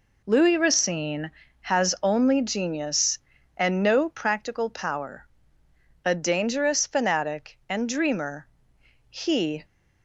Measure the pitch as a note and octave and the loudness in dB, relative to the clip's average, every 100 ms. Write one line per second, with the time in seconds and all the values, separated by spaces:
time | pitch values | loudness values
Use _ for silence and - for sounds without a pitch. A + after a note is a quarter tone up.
0 | _ _ - A#3+ E4+ E4+ E4 - - E3 | _ _ 2 4 6 4 2 2 0 -2
1 | D3+ D3 D#3+ - - _ - F#3 F3+ F#3 | -4 -4 -8 -12 -20 _ -2 2 2 0
2 | G3 A3 B3+ C#4 A#3 G3+ F3+ D#3 D3 D3 | 0 4 4 2 0 -4 -4 -4 -4 -2
3 | - - _ _ _ - F#3 F#3 G3+ A#3 | -2 -4 _ _ _ -2 0 2 4 4
4 | D#4+ - G#3+ G#3 A#3+ A#3 A3+ A3+ F3 D3 | 2 -2 -2 -2 -4 -4 -6 -4 -4 -4
5 | C3+ - - _ _ _ _ _ _ _ | -8 -14 -20 _ _ _ _ _ _ _
6 | F3+ F3 E3 F3 A3 C4 C#4+ D4 - C#4 | -2 0 0 0 0 0 0 0 -2 0
7 | A3+ D#3+ D3+ D3+ - - _ G3+ A#3 C4 | 2 0 0 -6 -12 -20 _ -4 -2 0
8 | D#4+ G3+ C#3+ D3 - _ _ _ _ _ | 0 -2 -4 -10 -18 _ _ _ _ _
9 | _ - - C#4+ D#3+ D3+ - _ _ _ | _ -8 -2 0 0 -4 -12 _ _ _